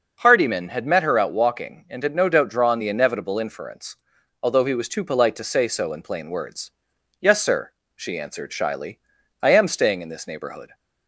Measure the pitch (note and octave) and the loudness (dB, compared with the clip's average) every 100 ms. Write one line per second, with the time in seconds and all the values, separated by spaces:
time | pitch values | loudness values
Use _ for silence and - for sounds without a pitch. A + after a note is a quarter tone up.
0 | _ _ A#3+ A#3 C#3 F#2 F2 B2 B2 F3+ | _ _ 6 6 4 0 -4 -6 2 2
1 | D#3 A#2 F#2+ F#2+ A#2+ A#2 D#2 C2+ _ B2 | 4 2 2 2 2 0 -14 -14 _ -6
2 | C#3+ D#3 F#3 D#3 A#2+ A2+ A#2+ A#2 G#2 G#2+ | -4 0 2 2 2 2 2 2 -2 2
3 | B2+ G#2+ F#2 G2+ A2 - C#2 - - - | 2 2 -4 -6 -6 -10 -14 -14 -18 -20
4 | _ _ _ _ B2 C3 C3 B2 A2+ - | _ _ _ _ 2 2 2 -2 -4 -6
5 | F#2 B2+ A#2 A2 A2 C#3+ A#2 - E2+ D#2 | -2 2 2 2 -2 0 0 -2 -4 -6
6 | - F2+ D2+ F2 C2 - - _ _ _ | -8 -8 -6 -8 -8 -12 -16 _ _ _
7 | _ _ F#3 G#3 - E2 - _ _ _ | _ _ 2 2 0 -2 -4 _ _ _
8 | - E2+ D2 - C#2 - D#2 C#2 D2+ A#2+ | -10 -8 -10 -12 -12 -4 -4 -4 -10 -14
9 | _ _ _ _ C3+ F#3+ G#3 - A#2 F#2+ | _ _ _ _ 4 4 4 0 0 0
10 | E2 D#2+ - D#2 D2 D2 B1 _ _ _ | -8 -12 -12 -12 -12 -14 -20 _ _ _